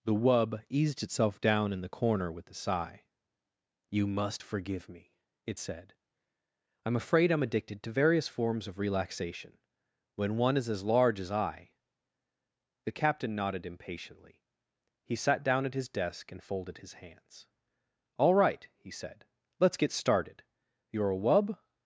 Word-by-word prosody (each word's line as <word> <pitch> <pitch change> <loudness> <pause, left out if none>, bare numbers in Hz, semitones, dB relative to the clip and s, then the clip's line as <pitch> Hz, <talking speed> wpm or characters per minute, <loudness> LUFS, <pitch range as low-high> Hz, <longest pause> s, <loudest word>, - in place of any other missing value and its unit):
The 110 - +1
wub 110 -1 +3
eased 145 +1 0
itself 105 -3 0
down 105 -2 +3
in 95 -2 -5
the 90 +1 -10
corner 105 -7 +1
with 85 +1 -14
a - - -19
sigh. - - -4 0.8
"You 105 0 0
must 100 +1 -3
forgive 95 -3 -6
me," 85 -1 -21 0.3
it - - -6
said. - - -9 0.9
"I'm 115 +2 0
afraid 165 +8 +4
I'm 155 -4 +3
addicted 110 -4 -3
to 115 +4 -2
various 160 -1 +5
forms 115 -3 -2
of 95 -1 -11
relaxation. 95 -3 -4 0.6
When 105 +2 -2
one 125 +3 +3
is 125 -4 0
as 105 -3 -3
large 115 0 +4
as 95 0 -7
I" 105 +1 -3 1.1
The - - -3
Captain 150 -7 0
nodded 100 -3 -3
impatiently. 90 0 -13 0.6
He 120 - -4
sat 140 +5 +2
down 130 0 +2
at 135 0 -4
his 130 -2 -3
desk 85 -9 -5
and - - -14
folded 95 -2 -7
his - - -16
hands. - - -20 0.7
"All 180 - +6
right," 200 -1 +4
he - - -18
said. - - -12 0.3
"Let's - - +4
get - - +1
started. - - +1 0.5
You're 105 -3 0
a 95 - 0
wub? 200 - +4
110 Hz, 155 wpm, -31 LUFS, 100-130 Hz, 1.1 s, All